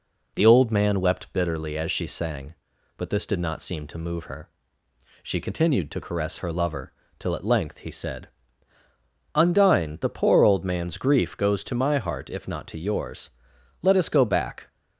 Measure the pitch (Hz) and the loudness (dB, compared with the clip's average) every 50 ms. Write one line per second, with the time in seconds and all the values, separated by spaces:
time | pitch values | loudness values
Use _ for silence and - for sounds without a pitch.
0 | _ _ _ _ _ _ _ 90 101 110 117 127 127 110 110 104 104 104 101 98 | _ _ _ _ _ _ _ 4 6 8 8 8 6 4 2 2 2 4 2 2
1 | 92 90 90 - - - _ 92 90 85 82 80 78 78 76 78 80 80 - - | 2 2 0 0 -6 -6 _ 0 0 0 0 -2 -4 -4 -4 -4 -4 -4 -4 -4
2 | 85 78 - - 85 80 76 69 69 80 - _ _ _ _ _ _ _ _ - | -4 -4 -4 -4 -4 -4 -4 -8 -10 -12 -16 _ _ _ _ _ _ _ _ -10
3 | 95 - 104 101 - - 101 87 87 82 78 - - - 90 78 76 71 - 82 | -6 -4 -2 -4 -2 -2 -2 -2 -2 -4 -4 -4 -4 -6 -4 -6 -6 -8 -8 -6
4 | 82 85 85 85 - - 69 76 78 _ _ _ _ _ _ _ _ _ _ _ | -4 -4 -4 -6 -6 -8 -12 -14 -14 _ _ _ _ _ _ _ _ _ _ _
5 | _ _ _ _ _ - - - - 113 95 - 156 165 151 101 80 73 - 92 | _ _ _ _ _ -6 -6 -4 -4 -4 -2 0 0 2 2 0 0 -2 -6 -8
6 | - - 85 82 80 78 - - - 87 80 87 87 85 78 69 67 - _ _ | -6 -4 -4 -4 -2 -4 -4 -6 -4 -4 -2 0 -2 -2 -2 -6 -10 -12 _ _
7 | _ _ _ _ - 92 85 - - 107 120 110 82 73 - - - - - - | _ _ _ _ -4 -4 -2 -2 0 0 0 0 0 -4 -10 -12 -12 -10 -8 -6
8 | - 80 67 65 - - _ _ _ _ _ _ _ _ _ _ _ _ _ _ | -6 -6 -8 -8 -12 -18 _ _ _ _ _ _ _ _ _ _ _ _ _ _
9 | _ _ _ _ _ _ _ 151 165 175 170 202 196 190 147 98 82 76 76 - | _ _ _ _ _ _ _ 2 2 4 4 4 6 6 6 4 2 -2 -4 -4
10 | - 123 - - - 220 196 170 120 107 98 90 87 92 90 87 85 90 - - | -4 -4 -2 0 2 4 6 6 6 6 4 4 2 -2 -2 -2 -2 -4 -6 -2
11 | - 135 143 123 87 - - - 101 104 104 95 - - 123 120 127 147 151 135 | 0 2 2 2 2 0 -2 -2 0 0 0 0 -2 -4 -2 -2 0 0 0 -2
12 | 95 87 73 67 71 - 78 95 - 98 87 76 - - - 80 82 101 107 90 | -2 -4 -6 -6 -8 -8 -10 -8 -6 -6 -6 -6 -6 -8 -10 -6 -4 -2 -2 -2
13 | 69 64 64 - - - _ _ _ _ _ _ _ _ _ _ - 185 196 190 | -4 -6 -8 -12 -12 -14 _ _ _ _ _ _ _ _ _ _ 0 2 2 2
14 | 165 - - 147 127 104 95 85 64 - - - - _ _ _ _ _ _ | 2 2 2 2 4 4 2 0 0 -2 -10 -14 -20 _ _ _ _ _ _